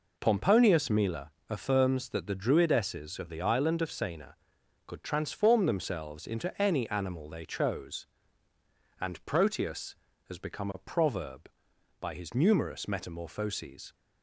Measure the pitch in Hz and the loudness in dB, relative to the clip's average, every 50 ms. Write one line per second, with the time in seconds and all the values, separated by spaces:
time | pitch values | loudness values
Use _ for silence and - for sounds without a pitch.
0 | _ _ _ _ - 113 104 98 - 185 208 240 247 220 175 147 - - 107 107 | _ _ _ _ 2 2 2 4 4 6 6 8 8 8 6 4 4 2 2 2
1 | 104 92 82 71 69 - _ _ _ _ 110 - - - 135 131 131 131 131 127 | 2 2 0 -4 -8 -12 _ _ _ _ -8 -6 -2 2 4 4 4 4 2 0
2 | - - - 98 82 98 98 95 95 117 143 170 175 151 147 120 101 - - 80 | -2 -4 -6 -6 -2 -2 -4 -2 2 4 4 4 6 4 2 2 2 -2 -6 -8
3 | 73 80 - - 87 78 82 80 87 101 113 127 143 160 165 165 165 160 - - | -8 -8 -8 -10 -8 -8 -6 -2 0 2 2 2 2 0 0 0 -2 -4 -2 -4
4 | 113 92 85 78 71 67 - _ _ _ _ _ _ _ _ _ _ - - 76 | -4 -4 -4 -8 -12 -16 -20 _ _ _ _ _ _ _ _ _ _ -12 -12 -10
5 | - - - 151 156 - - - - 220 240 226 190 143 104 92 - - 92 82 | -6 -4 -2 -2 -2 -4 -2 4 6 6 6 6 4 2 2 0 -2 -4 -4 -4
6 | 78 76 76 - - - 113 113 - - - - 196 202 175 139 117 - 107 104 | -4 -8 -10 -10 -6 -6 -4 -4 -4 -4 -2 0 2 2 2 2 0 0 -2 -2
7 | 98 92 90 82 76 78 82 82 82 - - - 151 127 92 76 69 69 - - | -2 -2 -6 -8 -8 -10 -8 -10 -8 -10 -2 0 0 0 0 -2 -8 -10 -12 -12
8 | - _ _ _ _ _ _ _ _ _ _ _ _ _ _ _ _ _ _ _ | -12 _ _ _ _ _ _ _ _ _ _ _ _ _ _ _ _ _ _ _
9 | 92 92 87 - _ - - 160 196 214 - - 104 82 78 - - - - _ | -4 -4 -4 -8 _ 0 2 2 2 2 2 -2 -4 -4 -4 -8 -12 -12 -16 _
10 | _ _ _ _ _ _ 92 85 - 90 - - 101 101 98 - _ - - 170 | _ _ _ _ _ _ -12 -10 -8 -10 -6 -4 -4 -4 -6 -8 _ -4 0 2
11 | 165 147 113 92 78 67 67 71 _ - _ _ _ _ _ _ _ _ _ _ | 2 2 2 -2 -6 -6 -10 -14 _ -20 _ _ _ _ _ _ _ _ _ _
12 | - 85 80 82 87 - - 123 156 208 214 151 95 80 71 - - - 101 95 | -8 -6 -6 -6 -10 -4 0 2 4 4 4 4 2 -2 -6 -8 -4 -4 -4 -4
13 | - 90 82 85 85 - - - 107 107 - - - 69 67 65 - - _ _ | -4 -6 -8 -8 -8 -8 -4 -4 -4 -4 -4 -6 -10 -12 -14 -16 -18 -18 _ _
14 | _ _ _ _ | _ _ _ _